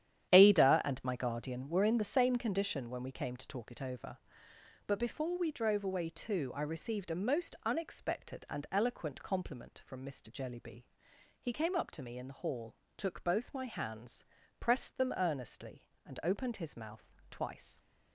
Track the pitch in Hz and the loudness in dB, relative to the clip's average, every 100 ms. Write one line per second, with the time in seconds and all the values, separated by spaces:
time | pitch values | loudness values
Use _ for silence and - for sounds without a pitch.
0 | _ _ _ 185 208 190 135 156 - 127 | _ _ _ 12 12 10 8 6 2 -2
1 | 127 127 123 117 123 123 139 175 208 233 | -4 -2 -2 -2 -4 -6 -2 2 2 2
2 | 208 262 247 247 233 190 202 143 120 123 | 2 4 4 2 0 0 0 -4 -4 -6
3 | 127 - 131 123 - 131 110 - 131 127 | -6 -4 -6 -6 -8 -8 -10 -8 -6 -6
4 | 123 127 _ - - - - - - 208 | -10 -12 _ -20 -20 -20 -20 -18 -4 -2
5 | 233 - 320 359 339 - 220 208 196 185 | -2 -2 -2 0 -2 0 0 2 0 -2
6 | 165 - - 196 131 131 151 160 - 214 | -2 -4 -2 0 0 -2 -2 -2 -2 -4
7 | 185 165 214 311 - - 220 277 320 - | -2 -2 2 0 0 -4 -2 -2 -2 -4
8 | - - - - - 190 - 196 233 - | -4 -4 -6 -12 -6 -6 -2 0 0 -2
9 | 156 - - 190 180 127 123 - - 131 | -8 -8 -4 -4 -4 -10 -12 -18 -12 -10
10 | 135 - - - 131 131 - 110 - _ | -8 -8 -10 -8 -6 -6 -10 -14 -18 _
11 | _ - - _ - 233 330 370 - - | _ -20 -20 _ -6 -2 0 0 -2 -6
12 | 123 123 127 131 170 127 113 - _ - | -8 -8 -8 -4 -4 -4 -8 -14 _ -4
13 | 190 - 175 196 - 262 254 - 117 110 | -4 -2 0 0 -2 -8 -6 -4 -6 -6
14 | 127 - - _ _ _ - 247 - - | -4 -4 -6 _ _ _ 0 2 0 0
15 | 254 - 175 143 120 - 113 - _ _ | -2 2 0 0 -4 -8 -10 -14 _ _
16 | - 127 175 208 254 220 165 - 110 110 | -12 -4 -2 -2 -2 -4 -6 -6 -8 -12
17 | - - - - 123 - - - _ _ | -18 -20 -20 -6 -6 -4 -6 -6 _ _
18 | _ | _